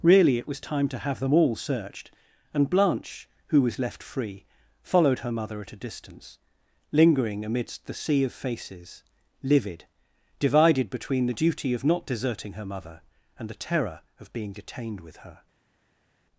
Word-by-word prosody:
Really 170 -8 +7
it - - -10
was 140 -1 -5
time 140 -1 -1
to - - -6
have 140 -2 -4
them 135 +1 0
all 155 -7 +5
searched! - - -6 0.4
And 145 -2 +2
Blanche, 190 0 +1 0.2
who 150 -3 +5
was 125 -1 -1
left 125 -2 -4
free, 100 -7 -7 0.4
followed 150 -8 +4
her 120 - -5
mother 110 -2 -5
at 100 - -13
a - - -16
distance, - - -12 0.5
lingering 130 -10 +4
amidst 120 +2 -4
the - - -7
sea 145 -3 +1
of 130 - -2
faces, 95 -8 -8 0.4
livid, 125 - +1 0.5
divided 145 - +5
between 130 +3 -1
the 125 - -1
duty 150 -1 0
of 120 - -4
not 170 +4 +2
deserting 120 -5 -4
her 105 +1 -9
mother 90 -5 -10 0.4
and - - -8
the - - -9
terror - - -2 0.2
of - - -18
being 105 -4 -6
detained 110 -1 -9
with 80 -2 -18
her. - - -18
125 Hz, 165 wpm, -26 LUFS, 110-145 Hz, 0.5 s, Really